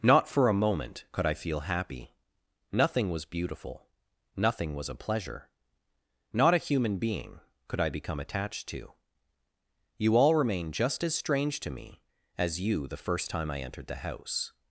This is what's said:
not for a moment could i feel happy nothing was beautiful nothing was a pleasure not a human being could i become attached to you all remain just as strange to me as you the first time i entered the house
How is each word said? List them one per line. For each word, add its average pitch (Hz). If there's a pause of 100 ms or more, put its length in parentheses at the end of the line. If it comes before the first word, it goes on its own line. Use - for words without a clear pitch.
not 131
for 135
a 107
moment 98
could 82
i 76
feel 76
happy 78 (560)
nothing 113
was 82
beautiful 85 (480)
nothing 95
was 71
a 65
pleasure 85 (840)
not 143
a -
human 123
being 80 (280)
could -
i 80
become 76
attached 98
to 58 (1040)
you 107
all 143
remain 101
just 123
as 165
strange 143
to -
me 110 (340)
as 85
you 90
the 76
first -
time 80
i 71
entered 65
the 64
house - (160)